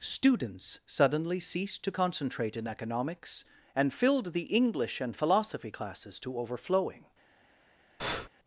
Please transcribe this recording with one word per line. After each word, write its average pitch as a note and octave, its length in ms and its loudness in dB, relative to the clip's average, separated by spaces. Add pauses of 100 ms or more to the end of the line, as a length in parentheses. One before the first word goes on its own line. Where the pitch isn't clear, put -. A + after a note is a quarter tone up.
Students C#3+ 840 2
suddenly D#3 520 2
ceased - 440 0
to F#3+ 80 -2
concentrate C#3+ 640 -2
in A2+ 140 -4
economics A#2+ 760 -4 (320)
and C#3 180 2
filled B3+ 380 2
the E3+ 120 -2
English G3 580 2
and A#2+ 120 -4
philosophy E3 580 0
classes G2 500 -8
to B2+ 160 -6
overflowing. B2 720 -2 (1400)